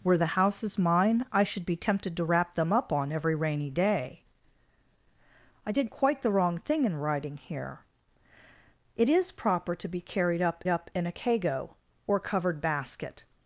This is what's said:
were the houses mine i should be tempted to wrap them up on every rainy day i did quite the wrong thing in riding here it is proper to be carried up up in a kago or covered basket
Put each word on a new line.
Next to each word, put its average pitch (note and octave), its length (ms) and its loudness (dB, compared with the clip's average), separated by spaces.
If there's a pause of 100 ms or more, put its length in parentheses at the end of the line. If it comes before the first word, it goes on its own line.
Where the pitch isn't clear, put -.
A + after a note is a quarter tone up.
were F3+ 140 4
the D#3+ 200 0
houses G3+ 420 0
mine F#3+ 520 4
i G3+ 120 4
should G3 220 -2
be F3 100 0
tempted F#3 420 -2
to F3 60 0
wrap E3+ 320 2
them E3 180 0
up - 180 0
on C#3+ 200 -2
every D#3+ 240 0
rainy D3 340 -2
day D#3+ 540 -2 (1400)
i G#3+ 80 -6
did A#3+ 200 0
quite C#4+ 320 0
the A3 80 2
wrong F3+ 260 2
thing D4 280 0
in F#3 100 0
riding D3 420 -2
here C3 440 -10 (1160)
it A3+ 120 4
is F4 220 2
proper F3+ 440 -2
to - 120 -10
be F3 140 -6
carried F3 400 0
up E3+ 260 -2
up F3 240 -2
in F3 140 -2
a F3 60 -4
kago F3 640 -2 (320)
or G3+ 100 2
covered F3 420 -2
basket D3 600 -6 (220)